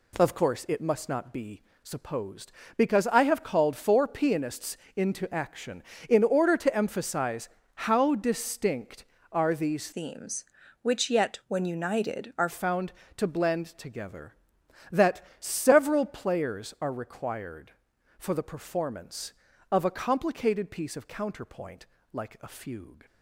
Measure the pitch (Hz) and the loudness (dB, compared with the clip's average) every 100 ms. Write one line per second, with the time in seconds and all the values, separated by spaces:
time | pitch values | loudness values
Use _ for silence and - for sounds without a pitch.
0 | _ - 175 - 156 120 - 156 160 - | _ 2 2 4 0 0 -4 -2 -2 -4
1 | - 127 - 127 107 104 _ _ - - | -4 -6 -6 -10 -10 -14 _ _ -14 -14
2 | - 143 98 - - - - - 226 202 | -6 -6 -6 -12 -20 -20 -12 0 4 4
3 | 196 233 269 320 - 180 151 143 - 220 | 6 4 6 2 2 2 2 2 4 4
4 | 277 - 294 175 123 - - - - - | 2 0 2 2 -2 -8 -10 -12 -10 -2
5 | 190 185 180 170 143 - - 90 - - | -2 -2 -4 -4 -6 -10 -14 -14 -16 -20
6 | - 220 226 277 330 339 277 214 208 196 | 4 6 8 6 6 4 2 2 0 -2
7 | - 160 127 113 - _ _ - - 226 | -4 -2 -2 -4 -10 _ _ -8 0 4
8 | 285 254 240 220 - - 208 131 107 - | 4 2 0 -2 -4 -2 -2 -2 -8 -20
9 | - _ _ 170 160 156 156 151 - - | -20 _ _ 0 2 2 -2 -2 -6 -10
10 | 160 - - - - _ - _ 233 240 | -10 -12 -10 -12 -12 _ -20 _ -2 0
11 | - 233 190 - _ 185 185 170 170 220 | 2 2 2 -4 _ -2 -2 -2 -2 0
12 | 220 - - - 175 - 185 180 185 - | -2 -6 -10 -2 -2 0 -2 -2 -4 -10
13 | - - 190 160 170 165 165 - 143 113 | -20 -4 -4 2 0 0 -6 -12 -12 -10
14 | 98 - - _ _ _ _ - - 175 | -10 -12 -16 _ _ _ _ -20 -4 4
15 | 185 - - _ - - 262 294 285 302 | 4 4 -16 _ -8 2 8 8 6 0
16 | 277 - 196 180 139 98 - - 147 123 | 0 -4 -2 0 0 -4 -10 -6 -6 -6
17 | 120 - 127 113 95 80 69 _ _ _ | -10 -6 -6 -6 -8 -14 -18 _ _ _
18 | _ _ - 156 - 147 - 180 151 98 | _ _ -4 -4 -4 -14 -6 -4 -4 -6
19 | 87 - - _ _ _ _ 190 180 - | -12 -12 -12 _ _ _ _ 2 2 -2
20 | - 269 330 - 233 208 196 - 151 147 | -2 0 -2 0 0 0 -4 -8 -8 -8
21 | - - 208 - 120 - 98 87 - _ | -14 -8 -8 -8 -14 -14 -14 -16 -20 _
22 | _ 127 110 - 113 - - 113 85 78 | _ -10 -10 -14 -18 -14 -12 -12 -14 -20
23 | - _ | -20 _